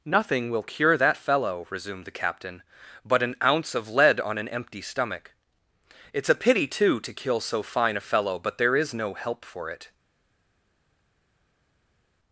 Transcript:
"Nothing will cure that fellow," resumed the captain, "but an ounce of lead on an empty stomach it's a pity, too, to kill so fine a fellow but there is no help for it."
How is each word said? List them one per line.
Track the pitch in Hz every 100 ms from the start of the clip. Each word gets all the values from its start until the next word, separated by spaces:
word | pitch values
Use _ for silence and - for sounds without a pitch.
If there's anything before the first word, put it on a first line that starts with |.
"Nothing | 156 202 220 131 120
will | 113
cure | - - 156 160
that | 135
fellow," | - - 139 113 90 85
resumed | 95 95 95
the | 90 -
captain, | 87 - 92 90 _ - - -
"but | 104 123
an | 123 -
ounce | 127 156 156
of | 123 107
lead | 117 147 113
on | 104 107
an | 110
empty | 123 117 104
stomach | - - 120 87 - _ _ _ _ _ _ - -
it's | 143 139
a |
pity, | 151 233 240
too, | 139 - 202 120
to | -
kill | - 135 117
so | - 113
fine | - 127 117
a | 104
fellow | - 110 101 90
but | - -
there | 120
is | 135 156
no | 117 107
help | 95 120 120
for | - 90 80
it." | 87 - _ _ _ _ _ _ _ _ _ _ _ _ _ _ _ _ _ _ _ _ _ _ _ _